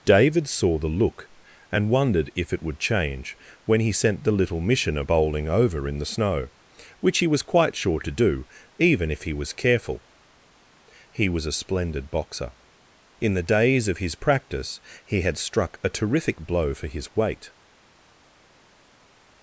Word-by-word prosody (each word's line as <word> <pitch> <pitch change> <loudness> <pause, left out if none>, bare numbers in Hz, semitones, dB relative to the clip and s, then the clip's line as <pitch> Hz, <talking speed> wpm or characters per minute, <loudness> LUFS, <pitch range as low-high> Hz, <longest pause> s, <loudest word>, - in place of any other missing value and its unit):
David 145 - +6
saw 80 - +3
the 80 +1 -3
look 80 - -1 0.4
and 105 0 +1
wondered 115 - +2
if 90 -1 -4
it - - -3
would 80 -3 -7
change 70 -3 -2 0.3
when 110 0 +4
he 110 0 +1
sent 105 +1 +2
the - - +3
Little 90 -5 0
Missioner 85 - +1
bowling 75 +1 +1
over 85 - +1
in 70 0 -6
the 75 - -5
snow, - - -1 0.5
which 185 - +3
he 175 - +4
was 150 -4 +2
quite 165 -3 +3
sure 80 - -1
to - - -7
do, 65 -2 +1 0.3
even 150 - +4
if 75 - -6
he 80 - -4
was 75 -1 -5
careful. 120 -3 0 1.1
He 110 -4 0
was 85 -3 -3
a 75 - -4
splendid 85 -7 -2
boxer. - - -5 0.7
In 110 -4 +1
the 90 - 0
days 110 +5 +4
of 90 - -1
his 90 -4 -3
practice 140 +7 -1 0.2
he - - -1
had - - -1
struck - - -2
a - - +1
terrific 130 - -1
blow 80 -3 -2
for - - -9
his - - -10
weight. - - -2
90 Hz, 165 wpm, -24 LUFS, 80-120 Hz, 1.1 s, David